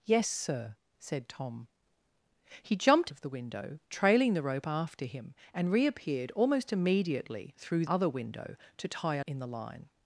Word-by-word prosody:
"Yes, 225 Hz, -1 st, +5 dB
sir," 115 Hz, -8 st, -3 dB, 0.2 s
said 135 Hz, -6 st, -7 dB
Tom. 120 Hz, -3 st, -10 dB, 1.0 s
He 215 Hz, -, 0 dB
jumped 280 Hz, -, +6 dB
of 140 Hz, -, -15 dB
the 145 Hz, -, -7 dB
window, 120 Hz, +2 st, -9 dB
trailing 225 Hz, +3 st, +5 dB
the 160 Hz, -, 0 dB
rope 135 Hz, +1 st, -3 dB
after 155 Hz, -3 st, -3 dB
him, 130 Hz, +1 st, -12 dB, 0.2 s
and 175 Hz, +1 st, 0 dB
reappeared 185 Hz, -, +1 dB
almost 250 Hz, +2 st, +2 dB
immediately 175 Hz, -, 0 dB
through 165 Hz, -1 st, -1 dB
other 185 Hz, +2 st, +2 dB
window 120 Hz, -6 st, -8 dB, 0.2 s
to -, -, -5 dB
tie 155 Hz, -3 st, -2 dB
a 140 Hz, -, -4 dB
in 140 Hz, -3 st, -7 dB
the 125 Hz, -, -7 dB
line. 115 Hz, -2 st, -10 dB
155 Hz, 160 wpm, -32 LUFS, 130-195 Hz, 1.0 s, jumped